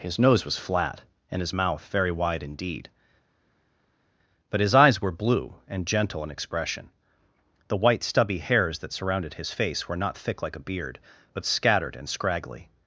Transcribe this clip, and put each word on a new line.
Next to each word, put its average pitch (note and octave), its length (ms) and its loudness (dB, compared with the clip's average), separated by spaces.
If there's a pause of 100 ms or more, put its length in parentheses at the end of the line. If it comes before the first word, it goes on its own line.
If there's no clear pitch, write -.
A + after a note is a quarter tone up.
His F2 160 -6
nose A#2+ 280 6
was D2 120 -4
flat, E2+ 440 -2 (280)
and F#2 140 -2
his E2+ 100 -4
mouth F2+ 380 0
very F#2+ 200 2
wide E2+ 320 -2
indeed, D#2 480 -8 (1600)
but G#2 80 -2
his G#2 160 2
eyes C#3 260 8
were F#2+ 120 -2
blue G2 420 0 (100)
and F#2+ 220 -6
gentle G#2 380 0
in D2+ 40 -8
expression. - 600 -8 (800)
The G#2 80 0
white, A2+ 260 4
stubby G2+ 360 2
hairs E2+ 400 2
that D#2+ 120 -10
surrounded F#2+ 440 -2
his - 180 -8
face F#2 360 -4
were F2 80 -4
not G2 220 -2
thick - 240 -6
like D2+ 140 -6
a D2 40 -12
beard, D2 380 -6 (360)
but - 120 -8
scattered F#2+ 500 2
and C2+ 140 -12
scraggly. E2+ 600 -4 (160)